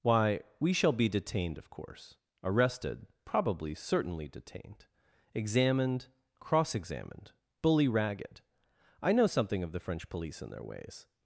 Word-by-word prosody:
"Why, 110 -3 +4 0.2
we 165 +5 +3
shall 170 -3 +5
be 115 -1 +3
detained, 90 -6 -3
of - - -22
course; - - -15 0.3
arrested, 125 +6 +1 0.2
probably 75 -1 -1
certainly 80 -3 -2
detained. 65 - -16 0.5
Examined, 130 +3 +2 0.3
cross 160 0 +2
examined, 110 -8 -8 0.3
bully 155 -3 +5
ragged 110 -4 -2 0.6
I 185 - +4
know 230 +1 +6
something 105 - 0
of 85 -2 -6
the 90 - -4
French 85 -2 -7
police 80 -5 -8
and - - -10
their - - -11
ways." - - -13
110 Hz, 140 wpm, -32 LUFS, 90-130 Hz, 0.6 s, know